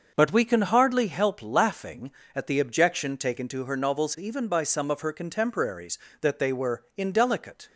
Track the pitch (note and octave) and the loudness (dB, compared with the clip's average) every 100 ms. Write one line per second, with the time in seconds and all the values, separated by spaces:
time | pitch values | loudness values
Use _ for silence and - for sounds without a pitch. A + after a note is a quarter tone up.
0 | _ - D3+ G#3 A#3 A#3 F#3 A#3 C4 B3 | _ 2 4 4 4 2 4 4 4 2
1 | G#3+ C#3+ G#3 - G#2+ C3+ G#3+ - F#2 D#2 | -2 0 0 0 -2 2 2 -2 -12 -12
2 | C3 - - C#3 - C#3 C3 C3+ E3 - | -14 -16 -10 -10 -2 0 0 4 2 2
3 | C#3 C3+ C3 A#2+ B2 C3 B2+ C3+ C#3 C#3+ | -6 -2 -4 -4 -6 -6 -4 -2 -2 0
4 | D3+ - G3+ C4 A3+ F3 D3+ - C#3+ D3 | -2 -4 -8 -6 -2 -2 0 -2 -2 -2
5 | D#3 - E3+ G#3 A#3 G#3 B2 F2+ F2 - | -4 -6 -8 -4 -2 -2 -4 -4 -10 -12
6 | - _ D3 - C3+ C3 B2+ A#2 _ - | -14 _ -2 0 -2 0 -2 -2 _ -6
7 | F#3+ F#3+ B3 G#3+ - - - | 0 2 2 0 -6 -18 -20